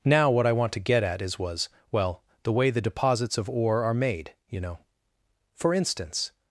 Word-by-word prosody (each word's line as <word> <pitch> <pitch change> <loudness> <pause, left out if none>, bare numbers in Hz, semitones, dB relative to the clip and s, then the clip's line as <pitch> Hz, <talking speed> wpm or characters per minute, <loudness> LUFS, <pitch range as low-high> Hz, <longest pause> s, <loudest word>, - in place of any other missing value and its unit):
Now 145 0 +6
what 120 0 +4
I - - +5
want 115 -1 +1
to 115 - -3
get 120 +4 +3
at 95 -2 -2
is 95 0 -4
was, 90 -1 -3 0.2
well, 90 -5 -1 0.2
the 115 - 0
way 130 +4 +4
the 120 -2 0
deposits 120 0 0
of 115 -4 -3
ore 115 -2 +1
are 115 +1 +1
made, 120 -9 -2 0.2
you - - -7
know. 90 -2 -8 0.8
For 170 - +1
instance. 160 - -1
115 Hz, 205 wpm, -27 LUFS, 95-125 Hz, 0.8 s, Now